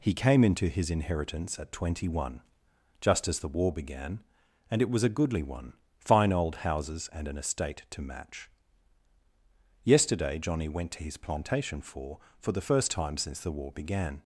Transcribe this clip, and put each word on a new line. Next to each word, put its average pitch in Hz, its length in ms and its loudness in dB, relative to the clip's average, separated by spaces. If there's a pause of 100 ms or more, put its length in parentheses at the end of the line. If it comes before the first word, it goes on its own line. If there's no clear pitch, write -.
He 92 140 0
came 131 280 6
into 95 240 4
his 82 220 -2
inheritance 80 680 -4
at - 120 -12
twenty 87 360 -2
one 73 340 -4 (600)
(just - 260 4
as 85 120 -2
the 73 140 -6
war 87 180 2
began), 73 520 -8 (480)
and 113 100 2
it 123 80 2
was 117 140 2
a 113 120 2
goodly 127 280 0
one, 62 300 -10 (260)
fine 104 340 6
old 85 240 2 (100)
houses 78 460 -2
and 76 140 -8
an 71 100 -6
estate 73 540 -6
to - 100 -10
match. - 480 -10 (1300)
Yesterday, 85 560 4
Johnny 80 300 -2
went 85 240 -4
to - 100 -10
his 78 140 -8
plantation 78 640 -4
for 69 360 -12 (220)
for - 120 -2
the 95 160 -4
first 135 220 4
time 76 260 -2
since - 260 -6
the 87 100 -4
war 69 200 -6
began. 78 520 -4 (160)